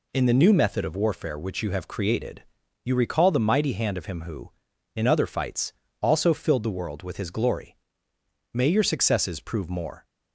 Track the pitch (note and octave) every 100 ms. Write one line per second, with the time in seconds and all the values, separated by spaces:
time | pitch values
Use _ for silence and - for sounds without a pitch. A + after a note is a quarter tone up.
0 | _ C3+ B2 B2 F3+ F#3+ A2 - E2+ F2
1 | G#2+ F#2 E2 D2+ F2+ - G#2 F#2 - -
2 | G2+ A2+ - - - _ _ _ A#2+ B2+
3 | A#2+ - F#3 D#3 A2 C3 D3+ G2+ A2 F#2
4 | E2 F2 E2 D2 A#1+ _ _ _ _ A2+
5 | A2+ D#3+ A2+ - C2+ - - _ _ _
6 | A2 D#3 F3 D#3 - C3 A2 F#2 E2+ D2+
7 | F2+ F2 F2+ A2 A#2+ E2+ - _ _ _
8 | _ _ _ _ _ A#2+ C3 G3 G3+ D3+
9 | - A#2 - D#2 - A2 E2+ F2+ D#2+ -
10 | _ _ _